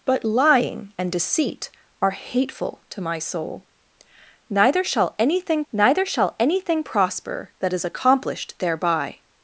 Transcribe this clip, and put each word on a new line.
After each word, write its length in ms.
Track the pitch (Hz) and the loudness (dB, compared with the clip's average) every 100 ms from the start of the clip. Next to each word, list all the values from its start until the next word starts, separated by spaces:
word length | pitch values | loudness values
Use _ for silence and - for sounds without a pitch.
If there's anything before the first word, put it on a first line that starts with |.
"But 180 | - 262 | 0 0
lying 680 | 220 220 302 262 - - 196 - | 0 2 4 4 2 -6 -12 -6
and 140 | 185 | -4
deceit 580 | 175 - - 285 - - _ _ _ | -2 -2 0 -2 -4 -14 _ _ _
are 100 | 196 | -2
hateful 720 | 185 - 247 269 - - - _ | -2 -2 -2 -2 -4 -8 -8 _
to 120 | - | -8
my 180 | 170 165 | -6 -6
soul. 460 | - 170 156 190 _ _ _ _ _ _ - _ _ | -6 -6 -6 -10 _ _ _ _ _ _ -20 _ _
Neither 340 | 196 220 349 | 2 4 4
shall 320 | 359 254 180 - | 0 0 0 2
anything 440 | 247 359 - 311 294 | 0 0 0 -2 0
neither 320 | 208 214 320 | 2 4 4
shall 300 | 381 - 196 - | 0 0 0 2
anything 420 | 254 370 370 320 | 0 0 0 -2
prosper 720 | 302 208 185 - - - 196 _ | 0 0 0 -2 -8 -10 -10 _
that 140 | 185 | -2
is 100 | 180 | -2
accomplished 720 | 180 - 254 262 165 - - - | -6 0 4 4 0 -6 -10 -4
thereby." 600 | 175 165 175 165 139 - _ _ | -4 -2 0 -2 -4 -10 _ _